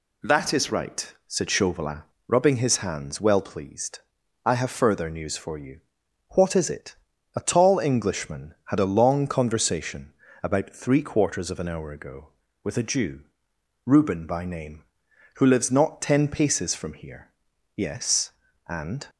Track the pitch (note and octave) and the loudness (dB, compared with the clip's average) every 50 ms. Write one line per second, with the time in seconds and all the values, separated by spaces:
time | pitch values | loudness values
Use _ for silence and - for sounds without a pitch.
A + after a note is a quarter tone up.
0 | _ _ _ _ - G#2 C#3+ D#3 - - - C3+ - - G#2+ F#2 D#2 - - - | _ _ _ _ 0 2 2 2 2 0 0 -2 0 0 -2 -4 -4 -4 -8 -10
1 | - - _ _ _ _ - - G2 - - - G2+ F2+ E2 E2+ D#2 D2 D2 D2+ | -12 -12 _ _ _ _ -6 -6 -2 -2 2 2 2 2 0 -2 -6 -6 -8 -10
2 | - _ _ _ _ - A2 B2+ C3 D3+ C3+ A2+ B2+ A#2+ - - A2 F#2 D#2+ D2+ | -14 _ _ _ _ 2 2 4 4 4 2 2 0 0 0 0 -2 -4 -4 -4
3 | C#2+ C#2 - - F#2+ G#2+ G2+ G2 - - - D#2+ D2 C#2 - - - - - - | -6 -8 -8 0 4 4 4 4 2 -2 -12 -12 -12 -12 -12 -12 -12 -12 -12 -16
4 | _ _ _ _ _ _ _ _ _ A#2 B2+ A#2 B2+ B2 - - C3+ A2+ G2 F2+ | _ _ _ _ _ _ _ _ _ 0 2 2 0 -4 0 2 2 2 2 0
5 | E2+ D#2+ D#2+ E2 D#2 D2+ - - - E2+ D#2 D2+ C#2+ C2+ C2+ - _ _ _ _ | -4 -6 -6 -8 -8 -8 -10 -10 -8 -10 -10 -10 -10 -14 -18 -20 _ _ _ _
6 | _ _ _ _ _ _ - F#3+ F#3+ F#3 - F#3+ D#3+ - - - _ - - _ | _ _ _ _ _ _ 2 2 2 4 4 0 0 0 -6 -10 _ -20 -20 _
7 | _ _ _ _ _ _ _ A#2+ - - - F3 F3+ F#3+ G3 E3 - D3 C3 A#2 | _ _ _ _ _ _ _ -6 -4 2 4 6 6 6 4 4 2 0 0 2
8 | G2+ F#2+ E2+ - - - D#2 C2+ C#2 D#2+ - _ _ - - F#2+ G2 F#2+ G2 G#2+ | 0 -2 -2 -4 -8 -8 -12 -12 -12 -16 -20 _ _ -4 0 0 2 2 4 4
9 | A#2 C3 C3+ C#3+ C#3+ C3+ - C3 B2+ A#2 A2+ G#2+ - - F#2+ D#2+ - - - C#2+ | 6 6 4 2 -2 0 0 0 0 2 0 0 0 -2 -2 -4 -6 -8 -12 -12
10 | C#2 D2 _ _ _ - - - - F2 G2 G2 G2 - - - - B2 C3 D#3 | -16 -16 _ _ _ -20 -14 -8 -4 -2 -2 -2 -2 -4 -14 -8 0 2 2 2
11 | D3 - - A2 G2 F2 - G2 F2+ F2 F2+ F2 F2 F2 E2+ D#2+ D#2 D2+ D2 C#2+ | 2 0 2 2 2 2 0 -6 -6 -6 -6 -6 -6 -6 -6 -6 -8 -10 -12 -14
12 | - C#2 C2 C2+ C#2+ _ _ _ _ _ _ _ _ G2+ - B2 A2+ - - C#3 | -14 -14 -14 -16 -18 _ _ _ _ _ _ _ _ -4 -4 -4 -4 -2 -2 -2
13 | A2 D#2 C#2 C#2+ - _ _ _ _ _ _ _ _ _ _ _ _ B2 C3+ D3+ | -2 -4 -6 -12 -18 _ _ _ _ _ _ _ _ _ _ _ _ 4 6 6
14 | D3+ C#3+ F#2 E2+ E2 E2 F2 E2+ F2+ F2+ F2 E2 D#2 D2+ D2+ D2+ _ _ _ _ | 6 4 -2 -4 -4 -6 -6 -6 -6 -6 -8 -8 -10 -12 -14 -18 _ _ _ _
15 | _ _ _ _ _ _ _ - C#3 C3 B2+ B2 A#2+ - B2+ C3+ D#3 - - - | _ _ _ _ _ _ _ 4 6 6 6 4 2 2 4 4 4 4 0 -10
16 | - - C#3+ D3 D3 C#3+ - - D#3 C#3+ - - F2+ E2 - - - E3 D2 - | 0 2 2 2 2 0 2 0 0 0 0 -2 -2 -6 -6 -6 -8 -10 -10 -12
17 | - C#2 B1 - - _ _ _ _ _ _ _ _ _ _ - G2 D2+ C#2+ B2 | -16 -16 -16 -18 -20 _ _ _ _ _ _ _ _ _ _ -6 -6 -6 -6 -6
18 | - - - - - - _ _ _ _ _ _ _ - E2+ E2 D2 D#2+ A2+ C#3+ | -2 0 0 0 -2 -4 _ _ _ _ _ _ _ -10 -8 -8 -6 -8 -8 -10
19 | - - _ | -10 -14 _